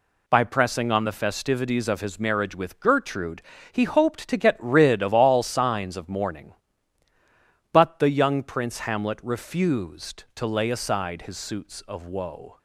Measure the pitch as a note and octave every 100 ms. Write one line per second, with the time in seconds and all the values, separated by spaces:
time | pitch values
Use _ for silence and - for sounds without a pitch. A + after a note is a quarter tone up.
0 | _ _ _ A#2+ A#2 C3+ A#2+ - A#2+ A2
1 | A2 G#2 G#2 - - B2+ B2+ B2 A2+ G2
2 | G#2 G#2 A2 G#2+ G2+ F#2 F#2 - A3 C#4
3 | - G2+ E2+ E2 - - - - A#3+ D4+
4 | D#4 - - A3+ A3+ - A#2+ C#3+ D3 A2
5 | G2 A2 C3+ B2+ A#2+ - B2+ A2 F#2 F2+
6 | E2+ G2 G2+ D2+ C#2 _ _ _ _ _
7 | _ _ _ _ _ _ _ D#3+ E3 _
8 | C#3+ C#3 C#3 C#3 C3+ C3+ A#2+ - - G#2+
9 | G#2 G#2+ A#2+ A#2+ - E3+ F#3 B2+ E2+ D2+
10 | - - - - A#2 G#2+ A2+ B2 - G#2
11 | F2+ F2 - F2+ - G#2 - - - G2
12 | E2+ F#2+ F2 D2+ E2 -